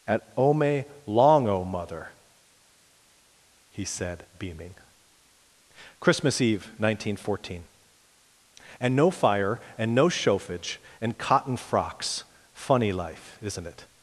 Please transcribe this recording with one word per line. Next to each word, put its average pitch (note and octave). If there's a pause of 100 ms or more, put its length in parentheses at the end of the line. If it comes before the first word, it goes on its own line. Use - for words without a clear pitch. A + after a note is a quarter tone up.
"At A2
'ome, C#3+ (200)
'long B2+
o' F#2+
Mother," F2 (1600)
he G2+
said, F2+ (120)
beaming. F2 (1200)
Christmas D#3
Eve, A2
nineteen G#2+
fourteen. F#2 (1120)
And B2+
no D#3
fire G#2 (180)
and A2+
no D3
chauffage, - (220)
and A2+
cotton C3
frocks; - (300)
funny A#2
life, E2+
isn't F#2
it? - (160)